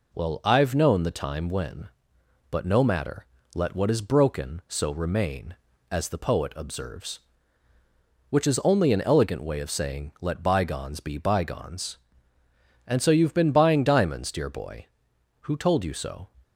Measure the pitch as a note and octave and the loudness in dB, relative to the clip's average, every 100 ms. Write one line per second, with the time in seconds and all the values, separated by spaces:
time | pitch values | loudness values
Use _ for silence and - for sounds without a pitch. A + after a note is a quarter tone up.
0 | _ - E2 D2+ G#2 B2 C#3 C3+ D#3 G2 | _ -6 -4 -2 2 4 4 4 4 4
1 | E2+ - C#2+ D2+ E2+ F#2+ D#2 - G#2 _ | 0 -4 -6 -4 -2 -2 -4 -8 -16 _
2 | _ _ _ _ _ D#2+ F2 G#2+ C3+ F2 | _ _ _ _ _ -4 2 2 2 0
3 | C#2+ - _ _ _ - F2 F2+ G#2 A2+ | -4 -12 _ _ _ -4 -4 0 -2 -2
4 | G#2 C#3+ C#3 - C2+ E2 _ - D#2 D2 | 0 4 4 0 -8 -10 _ -4 -4 -2
5 | E2 G#2+ F2 C2+ - - _ _ _ F2 | -2 -2 -2 -6 -12 -18 _ _ _ -6
6 | - - - G#2 C#2+ D#2 C#2+ - B1 G1+ | -4 -6 0 0 -2 -8 -10 -10 -10 -12
7 | - - _ _ _ _ _ _ _ _ | -14 -14 _ _ _ _ _ _ _ _
8 | _ _ _ D3 D3 C3+ F3+ G3 E3 G2+ | _ _ _ 0 2 2 2 4 4 4
9 | - D3+ A2 E2 D#2+ D2 C#2+ - C#2+ C#2 | 4 4 4 -2 -6 -6 -6 -4 -4 -6
10 | D2 _ F2 D#2+ F2 F#2+ F2 E2 C2+ D#2 | -10 _ -6 -2 2 2 2 -4 -8 -10
11 | - D2 - G2+ E2+ B1 - F2+ - - | -8 -4 0 0 -2 -8 -12 -12 -12 -14
12 | _ _ _ _ _ _ _ _ - B2+ | _ _ _ _ _ _ _ _ -4 0
13 | - D#3 D#3+ - E3 C3+ D#3+ D3+ C3 C#3+ | 4 4 4 4 4 6 6 4 4 4
14 | F2 C2 B1 - C#2 A1+ G1+ A1 - _ | 2 -2 -8 -8 -8 -8 -10 -12 -18 _
15 | _ _ _ _ - D3 F3 D#3+ F2 C2+ | _ _ _ _ -8 -2 0 0 -2 -6
16 | - G1+ F#2+ _ _ | -10 -10 -16 _ _